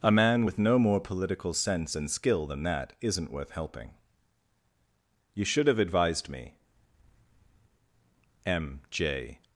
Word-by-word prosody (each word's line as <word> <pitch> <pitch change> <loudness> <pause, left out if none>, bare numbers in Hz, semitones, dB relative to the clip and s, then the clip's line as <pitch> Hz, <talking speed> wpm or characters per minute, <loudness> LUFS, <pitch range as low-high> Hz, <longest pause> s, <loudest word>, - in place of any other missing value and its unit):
A 110 - +6
man 115 +2 +6
with 105 -2 -1
no 115 +4 +5
more 100 -4 +4
political 95 -2 -4
sense 85 -4 -1
and 75 -1 -5
skill 75 0 +1
than 70 0 -8
that 85 -6 -3
isn't - - -2
worth 70 0 -8
helping. 80 -1 -9 1.4
You 100 0 -3
should 150 +9 +2
have 135 -6 +5
advised 85 -7 +2
me. 65 -3 -13 1.9
"M. 75 -6 -3
J." - - -3
90 Hz, 130 wpm, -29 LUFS, 75-105 Hz, 1.9 s, A